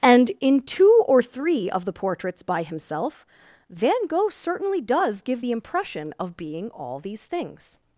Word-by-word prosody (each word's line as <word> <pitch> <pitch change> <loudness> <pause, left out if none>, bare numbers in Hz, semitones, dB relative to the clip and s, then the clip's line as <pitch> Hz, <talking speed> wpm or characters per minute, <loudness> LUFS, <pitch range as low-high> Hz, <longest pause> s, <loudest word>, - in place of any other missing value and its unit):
And 245 -2 +8
in 270 0 +4
two 420 - +7
or 260 -2 +6
three 255 - -2
of 185 -2 -3
the 195 - -4
portraits 185 -1 -5
by 180 -2 -2
himself, 160 - -6 0.4
Van 455 -5 +1
Gogh 370 +6 +1
certainly 370 +1 -3
does 225 -6 0
give 255 +3 -4
the 250 -1 -3
impression 230 - -5
of 175 -1 -7
being 165 +6 -9
all 130 +2 -10
these 215 +5 -7
things. 350 +5 -7
245 Hz, 165 wpm, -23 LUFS, -, 0.4 s, And